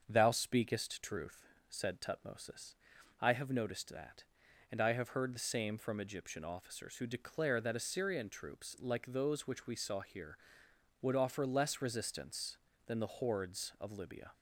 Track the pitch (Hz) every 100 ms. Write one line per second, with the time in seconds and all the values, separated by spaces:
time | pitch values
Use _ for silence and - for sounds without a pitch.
0 | - 110 113 113 - 127 110 113 - -
1 | - 98 73 - - - _ - 98 90
2 | - - - - - - - - - -
3 | - _ 117 120 131 127 107 92 - -
4 | 67 - - _ - - - 110 113 117
5 | 120 135 127 120 - 120 107 107 - 104
6 | 101 98 - - 80 90 - - - -
7 | 120 120 - - 156 120 117 113 - 185
8 | 196 170 104 - 73 - - - 123 120
9 | - 127 143 147 - 123 - 117 - 98
10 | - 98 78 - - - - _ _ _
11 | 131 131 131 - 135 135 143 - 127 110
12 | - - 69 - - - _ _ - 113
13 | 107 - 123 104 92 92 - - 98 101
14 | 80 - - -